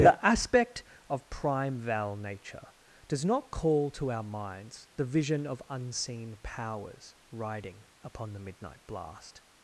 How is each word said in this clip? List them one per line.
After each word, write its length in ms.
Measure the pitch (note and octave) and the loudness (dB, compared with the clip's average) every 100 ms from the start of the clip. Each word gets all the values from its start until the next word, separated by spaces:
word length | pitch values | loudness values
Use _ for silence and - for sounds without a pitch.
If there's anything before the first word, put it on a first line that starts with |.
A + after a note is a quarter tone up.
The 240 | F3 - | 10 10
aspect 560 | G3 A3+ - B3 A#3+ - - - - | 6 4 6 4 4 -4 -14 -20 -4
of 200 | C3+ - | -4 -4
prime 480 | - D3+ C3+ C3+ B2+ | -2 0 0 0 -2
val 400 | A#2 A2 G#2 G2+ | -2 0 0 -4
nature 560 | G#2 G2+ - - - - - - - | -8 -10 -12 -16 -18 -20 -20 -20 -4
does 160 | C#3+ | 0
not 280 | E3+ B3+ - | 2 2 0
call 400 | - D#3+ D3+ C#3+ | 0 4 4 2
to 200 | - C#3 | -2 -2
our 140 | A2+ | -2
minds 640 | G#2+ G#2 G2+ F#2+ A2 - - - | -4 -6 -6 -10 -14 -18 -12 -4
the 80 | |
vision 420 | B2+ D3+ C#3+ D3+ D3 | 0 2 2 -2 -2
of 160 | B2+ - | -8 -8
Unseen 720 | C3+ B2 A#2+ - A#2 A2+ G#2+ | -8 -6 -6 -6 -8 -10 -10
Powers 720 | - - A2+ A2 G2+ - - - - | -10 -6 -6 -6 -10 -14 -20 -20 -16
riding 500 | A2+ A2 G#2+ G2 G2 - - | -8 -6 -6 -8 -14 -20 -18
upon 300 | C3+ - A2 | -14 -8 -8
the 80 | G2+ | -8
midnight 400 | G2 F#2 F#2 - - | -10 -12 -14 -14 -10
blast. 540 | G#2 D#2+ F#2+ - - - - | -10 -10 -14 -18 -20 -20 -20